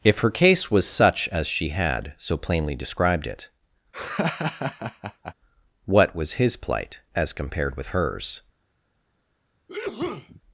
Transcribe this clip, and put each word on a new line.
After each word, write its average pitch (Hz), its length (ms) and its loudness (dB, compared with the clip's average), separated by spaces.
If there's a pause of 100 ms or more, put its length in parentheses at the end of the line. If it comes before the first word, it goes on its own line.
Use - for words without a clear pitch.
If 107 160 4
her 113 120 2
case 180 400 4
was 101 160 6
such - 420 4
as 80 160 -2
she - 240 -4
had 73 480 -4
so - 180 -2
plainly 76 380 -2
described 85 540 0
it, - 220 -12 (2250)
what 95 300 4
was 80 180 -2
his 123 240 2
plight - 440 -6 (140)
as - 180 0
compared 69 440 -4
with 67 120 -10
hers? 69 540 -4 (2000)